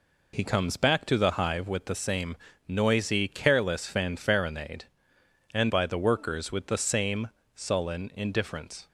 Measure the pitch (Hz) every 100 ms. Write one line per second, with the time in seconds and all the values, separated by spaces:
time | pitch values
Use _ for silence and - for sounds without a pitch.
0 | _ _ _ - 98 101 90 - 127 156
1 | - 120 98 - 85 82 95 92 - 92
2 | - 95 87 82 - _ - 92 110 110
3 | 104 101 98 - 147 139 95 85 - 101
4 | 90 87 - 104 85 78 76 82 - _
5 | _ _ _ _ _ 110 113 98 87 90
6 | 101 113 - 80 - 98 - 113 - 113
7 | 101 101 113 _ _ - - 98 85 85
8 | 95 - 104 104 98 82 78 - -